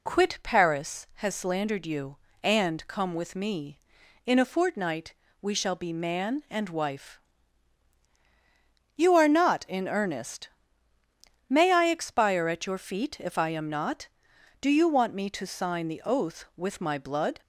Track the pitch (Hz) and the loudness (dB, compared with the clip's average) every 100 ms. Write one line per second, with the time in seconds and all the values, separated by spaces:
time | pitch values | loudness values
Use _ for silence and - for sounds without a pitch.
0 | - - 359 - - 226 175 143 156 - | -2 2 2 0 2 4 6 2 -6 -14
1 | - - 208 - 190 185 214 202 165 151 | -16 -6 -6 -4 -2 -2 -2 -4 -4 -6
2 | 135 139 _ _ 190 220 180 160 - - | -6 -14 _ _ 0 2 2 -2 -8 -4
3 | 185 165 170 190 202 185 147 - _ _ | -4 -4 -6 -6 -4 -4 -8 -16 _ _
4 | _ _ - 254 247 330 359 220 175 160 | _ _ 2 2 2 2 0 0 -4 -4
5 | 160 _ _ _ 202 202 196 180 175 165 | -8 _ _ _ -4 -2 -2 -4 -4 -4
6 | 170 175 202 285 _ 214 196 160 151 139 | -2 -2 -2 -6 _ -6 -4 -2 -4 -6
7 | - - _ _ _ _ _ _ _ _ | -16 -20 _ _ _ _ _ _ _ _
8 | _ _ _ _ _ _ _ _ _ - | _ _ _ _ _ _ _ _ _ 2
9 | 349 339 202 254 233 175 - 185 180 190 | 6 8 8 6 4 0 -4 -6 -2 -2
10 | 202 135 120 - - _ _ _ _ _ | -2 -4 -8 -14 -18 _ _ _ _ _
11 | _ _ _ _ _ 269 370 349 339 330 | _ _ _ _ _ 4 6 4 4 0
12 | - - 208 185 165 170 - 190 - 196 | -2 2 2 2 0 -2 -6 -8 -6 -6
13 | 285 - 175 - 160 160 156 151 180 302 | -6 -6 -6 -2 -2 -2 -4 -4 -4 -6
14 | - _ _ _ _ _ 277 285 339 277 | -14 _ _ _ _ _ 2 4 4 4
15 | 226 190 196 - 190 - 180 170 165 160 | 2 -2 -6 -8 -10 -6 -4 -2 -4 -6
16 | 196 269 165 - - - 185 - 160 143 | -2 0 -2 -6 -20 -8 -8 -4 -4 -4
17 | 135 147 190 320 | -4 -2 -2 -4